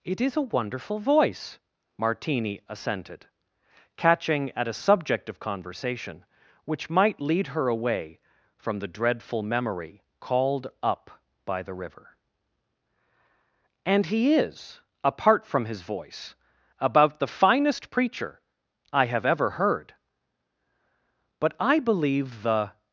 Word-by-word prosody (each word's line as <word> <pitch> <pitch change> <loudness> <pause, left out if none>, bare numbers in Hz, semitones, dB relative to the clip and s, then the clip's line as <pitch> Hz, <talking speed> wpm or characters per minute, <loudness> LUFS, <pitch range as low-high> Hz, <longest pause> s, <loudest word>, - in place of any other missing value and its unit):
"It 185 +3 -4
is 260 +2 0
a 305 - +2
wonderful 130 - -3
voice," 285 +8 +2 0.4
Martini 115 -2 -2
assented, - - -7 0.7
catching 155 -4 +3
at 120 - -3
a 115 - -5
subject 185 - +3
of 100 - -10
conversation 100 +4 -7 0.4
which 155 0 -5
might 190 +3 +3
lead 160 +5 +1
her 140 -1 -1
away 115 -9 -2 0.4
from 105 -3 -5
the 100 - -6
dreadful 115 +3 -2
memory 105 -7 -4 0.2
called 130 +1 0
up - - -3 0.2
by 95 -1 -3
the 95 0 -10
river, 90 - -13 1.7
"and 200 +2 +3
he 230 +8 +3
is, 310 - -1 0.2
apart 220 0 +4
from 140 - 0
his 110 -3 -8
voice, 85 - -10 0.4
about 150 0 +5
the - - 0
finest 270 +9 +3
preacher 250 -2 -2 0.5
I - - +5
have - - -2
ever - - +3
heard. - - -1 1.4
But - - 0
I 300 +3 +4
believe 140 - 0
the 110 -3 0
135 Hz, 120 wpm, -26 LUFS, -, 1.7 s, about